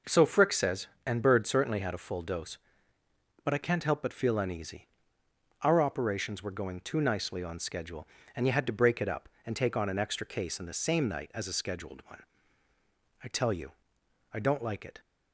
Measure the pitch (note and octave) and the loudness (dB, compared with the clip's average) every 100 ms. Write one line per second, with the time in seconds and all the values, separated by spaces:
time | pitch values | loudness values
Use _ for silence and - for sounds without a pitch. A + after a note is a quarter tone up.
0 | - - D#3 - G3 - F#2 F#2+ - _ | 4 6 6 8 6 4 0 -2 -8 _
1 | - A#2 C3 B2 G#2+ C3+ C3+ G#2 F#2+ F2 | -4 2 6 4 4 0 0 -2 -4 -6
2 | - F#2 E2+ F2+ D#2 - _ _ _ _ | -6 -6 -4 -6 -6 -14 _ _ _ _
3 | _ _ _ _ - C#3+ - F3 D3+ D3+ | _ _ _ _ -4 -2 0 -2 0 0
4 | B2+ - B2+ A2 F#2 E2+ D#2+ D#2+ _ _ | -2 0 0 2 -2 -4 -10 -14 _ _
5 | _ _ _ _ _ _ C#3+ E3+ C#3+ - | _ _ _ _ _ _ 4 4 4 2
6 | A#2 G2 - G2+ G2+ G2 G2 F2+ - D#3+ | 0 0 -4 -6 -6 -4 -6 -6 -2 0
7 | C#3 G2+ - F#2 F2 E2+ - F2+ D#2+ D#2+ | 2 0 -2 -6 -6 -6 -6 -6 -8 -10
8 | - - - - C3 B2+ B2+ G#2+ A#2+ A#2 | -12 -20 -14 0 2 2 0 4 4 4
9 | F#2+ D2 - _ - A2+ B2 A2+ G2+ F#2+ | -2 -4 -8 _ -8 0 0 2 0 0
10 | G#2 - - - F2 - F2 - - E3 | -2 -4 -6 -4 -4 -6 -6 -4 0 2
11 | B2 D2+ D2+ A2+ G2 - - F2 E2+ C2 | 0 -2 -6 -8 -4 -4 -4 -6 -8 -14
12 | - - - _ _ _ _ _ _ _ | -18 -20 -20 _ _ _ _ _ _ _
13 | _ _ - - A#2+ F2+ C2+ _ _ _ | _ _ -8 0 0 0 -6 _ _ _
14 | _ _ _ A2 A2+ C#3+ A2+ G#2 - - | _ _ _ -2 0 0 -2 -6 -10 -18
15 | _ _ _ | _ _ _